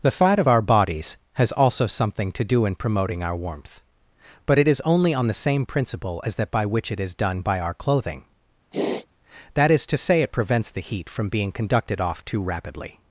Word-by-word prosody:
The 135 Hz, -, +2 dB
fat 190 Hz, +2 st, +5 dB
of 145 Hz, -, +4 dB
our 120 Hz, -2 st, +6 dB
bodies 100 Hz, -8 st, +2 dB, 0.2 s
has -, -, +2 dB
also 130 Hz, -2 st, +3 dB
something 105 Hz, -1 st, -1 dB
to 120 Hz, -, -3 dB
do 120 Hz, 0 st, +2 dB
in 95 Hz, -3 st, -2 dB
promoting 95 Hz, -6 st, -2 dB
our 85 Hz, 0 st, -3 dB
warmth; 85 Hz, -4 st, -10 dB, 0.7 s
but 140 Hz, -, +4 dB
it 145 Hz, +1 st, +6 dB
is 140 Hz, -3 st, +4 dB
only 170 Hz, +1 st, +4 dB
on 130 Hz, -4 st, 0 dB
the 110 Hz, -, +1 dB
same 140 Hz, -2 st, +1 dB
principle 100 Hz, -, -4 dB
as 110 Hz, -4 st, -4 dB
that 110 Hz, -, -3 dB
by 110 Hz, -2 st, +1 dB
which 110 Hz, +2 st, -2 dB
it 100 Hz, -, -6 dB
is 95 Hz, -2 st, -6 dB
done 95 Hz, -3 st, -1 dB
by 95 Hz, -1 st, -1 dB
our 85 Hz, 0 st, -4 dB
clothing; 105 Hz, -, -2 dB, 1.3 s
that 145 Hz, +2 st, +4 dB
is 155 Hz, -3 st, +5 dB
to 150 Hz, -, 0 dB
say, 170 Hz, +3 st, +4 dB
it 155 Hz, -, -2 dB
prevents 115 Hz, 0 st, 0 dB
the 95 Hz, -, -8 dB
heat 95 Hz, -2 st, -8 dB
from 105 Hz, -3 st, -5 dB
being 100 Hz, -4 st, -2 dB
conducted 110 Hz, -2 st, -1 dB
off 85 Hz, -2 st, -4 dB
too 110 Hz, -3 st, -3 dB
rapidly. 90 Hz, -3 st, -8 dB
110 Hz, 210 wpm, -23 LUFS, 95-130 Hz, 1.3 s, our